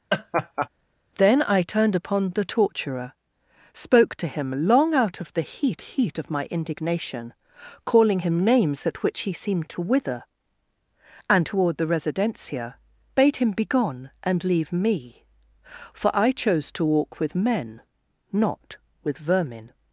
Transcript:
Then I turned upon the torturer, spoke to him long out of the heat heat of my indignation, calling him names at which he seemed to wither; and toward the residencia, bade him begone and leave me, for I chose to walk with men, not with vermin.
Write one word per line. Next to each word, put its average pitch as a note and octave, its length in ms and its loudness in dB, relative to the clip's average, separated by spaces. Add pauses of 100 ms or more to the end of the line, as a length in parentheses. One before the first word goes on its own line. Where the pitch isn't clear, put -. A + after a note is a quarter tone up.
(1160)
Then A3 300 4
I F#3+ 160 2
turned G#3+ 320 0
upon G3 360 -2
the G3 140 -2
torturer, C3+ 680 -2 (580)
spoke - 440 2
to E3 120 -4
him C3+ 240 -4 (140)
long D4 280 4
out A3+ 260 0
of - 140 -10
the E3 120 -2
heat - 380 -4
heat - 400 -4
of - 100 -10
my C#3+ 220 -4
indignation, D#3+ 840 -6 (520)
calling A3 340 4
him E3+ 260 0
names G3 420 2
at - 160 -4
which - 200 -2
he F#3+ 120 -4
seemed F3+ 360 -4
to - 120 -6
wither; F3 440 -2 (1040)
and F3+ 180 4
toward F3 340 0
the E3 100 -2
residencia, D#3 920 -4 (360)
bade C#4 220 4
him A#3+ 140 2
begone F3+ 600 -2 (120)
and F#3 200 0
leave F3 300 0
me, F3 540 -2 (680)
for - 220 2
I A3 180 4
chose F3 400 0
to - 120 -2
walk D3+ 360 0
with D#3 140 -2
men, F3+ 480 -2 (500)
not G3 460 -2 (260)
with D3 140 -4
vermin. D3 540 -2 (200)